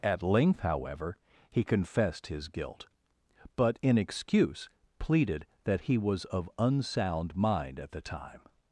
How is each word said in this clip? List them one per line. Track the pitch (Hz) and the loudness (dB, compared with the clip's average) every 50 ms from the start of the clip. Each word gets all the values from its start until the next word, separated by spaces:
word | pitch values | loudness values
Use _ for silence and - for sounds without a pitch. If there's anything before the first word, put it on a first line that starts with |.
| - | 0
At | 107 95 90 87 | 0 -2 0 0
length, | 92 98 113 147 185 180 - | 2 4 6 6 4 2 2
however, | - 87 78 69 64 65 71 78 78 85 - _ _ _ _ _ _ _ | 0 -2 -2 -2 -4 -8 -8 -6 -8 -8 -8 _ _ _ _ _ _ _
he | - 123 113 | -2 0 2
confessed | - 107 101 90 - - 120 110 90 80 - - | 2 2 0 0 0 0 0 0 0 -2 -6 -10
his | - 78 73 76 | -8 -8 -8 -8
guilt, | 80 - 82 73 65 - _ - _ _ _ _ _ _ _ _ _ _ _ - - _ | -8 -8 -8 -8 -8 -10 _ -20 _ _ _ _ _ _ _ _ _ _ _ -20 -12 _
but | - 123 117 117 - | 2 2 2 2 2
in | - 135 120 | 2 4 4
excuse | 113 98 - - - - - - 214 170 73 - - - - _ _ _ _ _ _ | 4 4 0 -6 -12 -4 2 4 4 4 4 0 -10 -16 -18 _ _ _ _ _ _
pleaded | - - 156 160 143 95 80 76 - _ _ _ _ | -2 2 2 2 4 2 0 -6 -6 _ _ _ _
that | 110 98 92 | -2 -2 0
he | - - 131 | 2 0 0
was | 113 101 101 98 90 - | 2 2 2 0 0 -4
of | - - 95 85 80 _ | -4 -4 -4 -4 -6 _
unsound | - 113 127 139 139 127 - - 127 104 92 82 80 85 82 80 | 0 2 2 2 0 -2 -2 -2 -2 -2 0 -2 -2 -4 -4 -2
mind | 92 101 110 104 82 69 65 67 65 | 0 0 2 2 0 -4 -6 -8 -10
at | 71 71 | -12 -10
the | - 78 | -10 -12
time. | - - - - - - - - _ - _ _ _ _ | -10 -8 -10 -10 -10 -14 -18 -20 _ -20 _ _ _ _